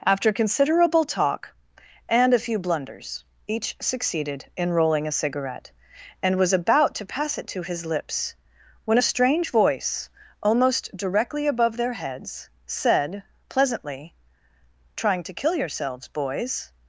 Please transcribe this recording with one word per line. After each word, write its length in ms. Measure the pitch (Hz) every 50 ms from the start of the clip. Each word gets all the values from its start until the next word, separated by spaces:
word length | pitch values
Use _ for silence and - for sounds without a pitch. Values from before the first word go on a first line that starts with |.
| -
After 300 | 185 196 190 - 220 208
considerable 720 | - 220 208 - - 277 285 320 339 349 330 330 320 311
talk 480 | - - 202 160 143 - - - - _ _ _ _ _ - - - - - _ -
and 240 | 226 240 254 254 247
a 60 | 220
few 180 | - 233 226
blunders, 680 | 202 175 180 170 151 135 127 110 98 - - - - _ _ _ _ _
each 280 | - 214 233 - - - _
succeeded 640 | - - - 247 - - - 160 147 147 143 139 - - _
in 140 | - 175 175
rolling 360 | 170 170 160 160 156 147 151
a 40 | 156
cigarette, 580 | 147 - - 147 135 147 139 131 123 - _ - _ _ _ _ - - - - - _ -
and 140 | 185 190
was 160 | 185 185 180 190
about 420 | 175 170 - 240 294 302 196 -
to 100 | - 196
pass 320 | - - 254 302 294 -
it 80 | - - -
to 120 | - 185
his 240 | 165 180 175 165 170
lips, 480 | 160 160 147 - - - - - - - _ _ _ _ _ _ - _ - _
when 120 | - 220
a 60 | 240
strange 480 | 233 - - - 247 254 294 339 339 -
voice, 580 | - 226 202 160 139 127 - - - - - - _ _ - - _ _
almost 540 | - 208 226 240 254 262 254 - - - -
directly 520 | 175 202 185 180 208 247 - - 294 294
above 280 | 294 262 226 233 233 220
their 160 | 226 240 247
heads, 560 | 240 190 165 135 127 135 - - - - - _ _ _ _
said, 580 | - - - - 254 202 156 143 156 190 202 - _ _ _ _ _
pleasantly, 640 | - 262 277 254 240 - - 147 139 131 151 170 _ _ _ _ _ _ _ _ _ _ _ _ _ _ _ _ _
"Trying 280 | - - 214 185 180 170
to 100 | - 175
kill 200 | - - 311 370
yourselves, 540 | 320 196 151 - - 151 135 127 127 -
boys?" 640 | - _ 156 143 131 135 165 233 254 - - - - _ _ _